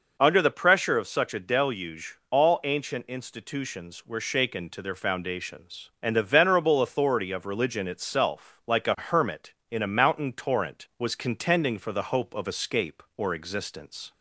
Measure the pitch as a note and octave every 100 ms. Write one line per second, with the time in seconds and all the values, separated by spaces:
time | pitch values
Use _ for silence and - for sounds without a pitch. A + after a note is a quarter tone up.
0 | _ _ C#3+ F3+ C#3+ - F3 F#3 - B2+
1 | G2 - B2+ A2 F2+ B2 C#3 G#2 F2 D#2+
2 | - - _ C3+ D#3+ F3 C#3+ D3 - C3
3 | A#2 B2+ - A#2 - C#3 C3 F#2+ F2 -
4 | - A2+ - C3+ B2+ F#2 E2+ - F#2+ F2+
5 | G2+ F#2 F2+ F2+ - D2 E2 - - _
6 | A#2 A2+ G2+ C#3+ F3+ F3+ D#3+ C#3+ A#2+ -
7 | C#3+ A#2+ F#2 F#2 G2 G2+ B2+ A#2 F#2 -
8 | - C3+ G#2 D2 - _ - A#2 A#2 G2+
9 | - E3+ A#2+ D2+ - _ _ A2+ G2+ G#2
10 | C3+ D#3+ C#3 A#2+ - A#2+ D#2+ - - _
11 | A#2+ - C3 G#2+ - F3 C#3+ G#2 - G2
12 | F#2+ C3 A#2 G#2+ F#2+ - - A#2+ E2+ -
13 | _ - G2 E2 D#2 G2+ - - D2 -
14 | - _